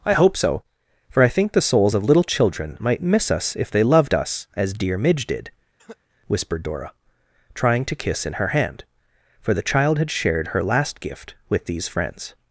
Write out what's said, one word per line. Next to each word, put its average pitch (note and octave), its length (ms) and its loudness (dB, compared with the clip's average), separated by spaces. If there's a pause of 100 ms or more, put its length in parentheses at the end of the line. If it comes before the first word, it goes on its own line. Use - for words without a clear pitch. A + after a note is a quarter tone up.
"I D#3 100 0
hope E3+ 220 4
so, C#2+ 280 -2 (460)
for - 120 2
I B2 60 8
think G3 240 0
the F#3+ 100 4
souls G#2 340 4
of G2+ 100 0
little D3 200 4
children E2 560 -2
might A#2+ 220 -2
miss F#3+ 300 0
us - 240 -4
if - 140 -4
they G#2 140 2
loved C#3+ 320 4
us - 400 -6
as G2 180 -2
dear F#2 240 -2
Midge C#3 300 0
did," A#1 240 -8 (760)
whispered E2 360 -4
Dora, D2+ 320 -8 (600)
trying B2 320 0
to - 100 -6
kiss - 300 -4
in D2+ 80 -4
her G2 160 -4
hand, G#2+ 340 -2 (580)
for A2 120 -2
the F2 100 0
child D3 360 0
had D#3 120 -2
shared E2 380 -2
her F2+ 140 -2
last B2 360 -2
gift - 360 -12 (120)
with - 180 -2
these E2+ 220 -6
friends. - 480 -6 (160)